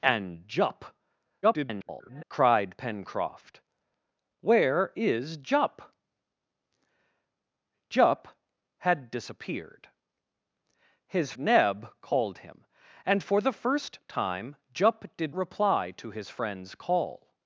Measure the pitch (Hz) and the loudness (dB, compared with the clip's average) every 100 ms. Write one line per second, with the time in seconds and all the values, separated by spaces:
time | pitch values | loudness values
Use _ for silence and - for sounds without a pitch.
0 | 139 117 92 85 95 143 160 - - _ | 2 2 -2 -10 -6 0 0 -2 -20 _
1 | _ _ _ _ 208 156 135 104 90 67 | _ _ _ _ 0 0 -4 -6 -8 -14
2 | - 135 - - 127 113 98 - 123 104 | -14 -18 -12 4 6 6 2 -6 -8 -8
3 | 92 104 80 - - - _ _ _ _ | -6 -4 -4 -6 -20 -20 _ _ _ _
4 | _ _ _ _ 185 226 139 151 190 - | _ _ _ _ 2 4 4 2 -2 0
5 | 220 117 147 160 135 285 269 - - _ | 0 0 -2 -10 0 2 2 -4 -20 _
6 | _ _ _ _ _ _ _ _ _ _ | _ _ _ _ _ _ _ _ _ _
7 | _ _ _ _ _ _ _ _ _ 233 | _ _ _ _ _ _ _ _ _ 4
8 | 160 135 - _ _ _ _ _ 180 165 | 6 4 -4 _ _ _ _ _ 0 0
9 | 120 123 - - - 123 80 - - _ | -2 -8 -8 -12 -6 -6 -8 -18 -20 _
10 | _ _ _ _ _ _ _ _ _ _ | _ _ _ _ _ _ _ _ _ _
11 | _ 185 143 123 160 233 107 101 110 _ | _ -2 -2 -4 4 4 4 0 -10 _
12 | - 135 107 92 82 - _ _ - - | -2 0 0 -6 -18 -20 _ _ -20 -10
13 | - 202 - 202 220 - 247 285 - - | -2 -2 2 0 0 -2 -2 -2 -4 -16
14 | - - 98 90 117 147 _ - 202 220 | -10 -4 -4 -4 -8 -14 _ 2 2 2
15 | - - 156 175 180 - 208 139 92 90 | -18 -6 -6 -4 -8 0 2 2 -2 -8
16 | 113 104 101 - 113 95 92 - - 180 | -10 -10 -10 -6 -4 -4 -10 -12 -2 -2
17 | 98 58 _ _ | -2 -8 _ _